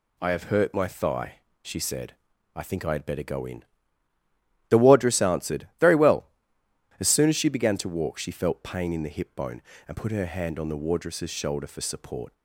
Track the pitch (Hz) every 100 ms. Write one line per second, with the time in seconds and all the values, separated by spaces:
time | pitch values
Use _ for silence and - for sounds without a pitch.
0 | _ _ 87 87 - 104 101 98 90 -
1 | 85 64 60 - _ _ - 82 - 67
2 | 62 _ _ _ _ 78 - 95 85 76
3 | 73 71 71 69 64 60 _ _ _ _
4 | _ _ _ _ _ _ _ 117 127 135
5 | 123 - 95 82 - 71 - _ 170 156
6 | 151 80 - _ _ _ _ _ _ _
7 | 98 - 156 151 156 135 113 98 98 82
8 | 73 - - - 87 - - 92 87 82
9 | 76 - - - 67 60 _ - - -
10 | 110 107 90 87 85 80 80 76 78 85
11 | 85 - 82 - 78 73 71 - - -
12 | - 69 58 _